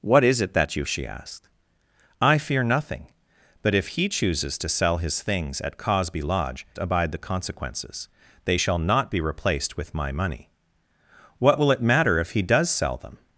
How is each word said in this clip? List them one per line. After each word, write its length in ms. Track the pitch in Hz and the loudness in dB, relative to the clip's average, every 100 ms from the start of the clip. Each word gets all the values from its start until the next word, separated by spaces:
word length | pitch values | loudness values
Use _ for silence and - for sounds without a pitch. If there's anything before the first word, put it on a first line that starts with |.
"What 220 | 101 135 | 6 6
is 180 | 123 127 | 6 2
it 120 | 95 | 0
that 200 | 90 73 | 0 0
you?" 80 | 73 | -2
she 240 | 71 - 58 | -4 -6 -8
asked. 400 | 52 - - _ _ _ _ _ _ _ _ | -10 -14 -18 _ _ _ _ _ _ _ _
"I 180 | 127 151 | 2 2
fear 260 | - 135 | 0 0
nothing. 440 | 120 131 - 65 64 _ _ _ _ _ | 2 0 -2 -12 -12 _ _ _ _ _
But 120 | 110 | 2
if 220 | 98 - - | 2 0 -2
he 140 | 196 | -2
chooses 480 | - 101 80 69 - | 0 0 0 -4 -6
to 100 | 82 | -4
sell 300 | - 90 85 | 0 2 2
his 240 | 82 - | -2 -4
things 400 | - 95 73 67 | -2 -2 -2 -6
at 160 | 69 - | -8 -6
Cosby 420 | - 98 87 80 | 0 0 0 -4
Lodge 480 | 73 92 67 67 - - | -2 -2 -2 -6 -14 -8
abide 340 | 90 87 85 | -2 0 0
the 60 | 80 | -4
consequences. 880 | - 92 - - 64 - - - - _ _ _ - | -6 -6 -6 -8 -10 -10 -12 -14 -16 _ _ _ -2
They 120 | |
shall 220 | 90 - 87 | 0 2 0
not 320 | 82 123 123 | 2 2 2
be 100 | 95 | -2
replaced 580 | 78 - 98 73 - - | -2 -2 0 0 -4 -8
with 180 | 71 | -6
my 160 | 80 69 | -4 -4
money." 400 | 71 92 65 - _ _ _ _ _ _ - - _ | -2 -4 -6 -14 _ _ _ _ _ _ -20 -20 _
"What 180 | 127 143 | 2 4
will 140 | 147 | 4
it 100 | 131 | 4
matter 380 | 117 135 143 82 | 4 4 4 2
if 140 | 85 | 0
he 100 | 110 | -2
does 260 | 92 120 170 | 2 2 2
sell 280 | - 67 62 | 0 -2 -4
them?" 200 | 52 - _ | -12 -18 _